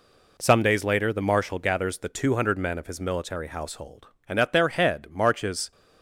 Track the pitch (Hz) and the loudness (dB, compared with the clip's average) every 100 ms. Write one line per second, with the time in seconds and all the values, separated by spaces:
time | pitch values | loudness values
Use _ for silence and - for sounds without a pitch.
0 | _ _ _ _ - 117 107 104 101 101 | _ _ _ _ 4 4 6 2 2 2
1 | 107 101 98 101 - 92 92 92 92 - | 0 0 2 2 0 -4 -2 0 -2 -4
2 | - - 139 120 107 95 90 85 80 85 | -10 -2 0 2 0 0 -2 -4 -8 -6
3 | 92 90 85 90 78 82 76 - 71 - | -4 -4 -4 -8 -8 -8 -10 -10 -16 -18
4 | - _ - 104 123 170 160 - 170 76 | -20 _ -4 0 2 2 2 2 0 0
5 | - 85 113 117 101 87 - _ _ _ | -8 2 2 2 -4 -4 -8 _ _ _